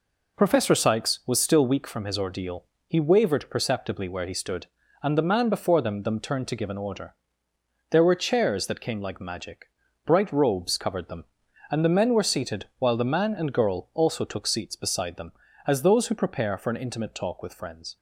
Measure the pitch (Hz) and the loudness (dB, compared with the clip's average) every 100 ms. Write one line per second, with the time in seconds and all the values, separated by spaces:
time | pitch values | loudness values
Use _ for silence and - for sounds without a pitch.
0 | _ _ _ - 202 277 - 156 135 113 | _ _ _ 0 4 4 4 4 4 2
1 | - - - 123 - 160 123 135 - 117 | 0 -4 0 0 6 6 6 0 -2 -8
2 | 101 98 95 92 90 87 _ _ _ 165 | -4 -4 -4 -4 -8 -8 _ _ _ 0
3 | 151 196 214 139 - 120 - 127 - 104 | 4 4 4 0 -2 -4 -2 -2 -2 -6
4 | 92 92 90 92 - 90 - _ _ _ | -6 -4 -6 -6 -6 -8 -8 _ _ _
5 | 143 151 165 220 240 202 - 170 113 101 | -2 0 2 0 0 0 2 2 2 -4
6 | 107 110 - 135 123 117 101 98 101 92 | -2 -4 -4 -6 -4 -6 -6 -6 -6 -8
7 | 85 _ _ _ _ _ _ _ _ 160 | -14 _ _ _ _ _ _ _ _ 4
8 | 170 175 - 247 190 98 - 104 - 107 | 4 2 0 0 2 0 -4 -6 -6 -6
9 | 98 92 90 87 - 82 - _ _ _ | -8 -8 -10 -10 -12 -18 -20 _ _ _
10 | - 175 208 143 139 92 87 - 104 90 | 2 2 4 2 2 2 -4 -4 -4 -6
11 | 82 85 - _ _ _ - 151 165 180 | -8 -14 -14 _ _ _ -4 0 2 4
12 | 233 226 190 147 123 101 - _ 123 117 | 4 2 2 -2 -2 -6 -8 _ 0 2
13 | 120 160 214 202 156 123 107 90 - - | 0 0 -2 -2 -2 2 0 0 -6 0
14 | 160 - 110 104 - 117 87 - - - | 0 0 -6 -4 -4 -4 -6 -8 -6 -4
15 | 90 82 82 _ _ _ - 139 160 226 | -4 -8 -14 _ _ _ -2 2 4 4
16 | 226 - 180 - 107 95 123 113 127 117 | 2 -2 -2 -2 -2 -2 -4 -4 -6 -6
17 | 107 - 95 - 92 - 87 82 82 - | -8 -6 -8 -6 -12 -12 -14 -12 -18 -16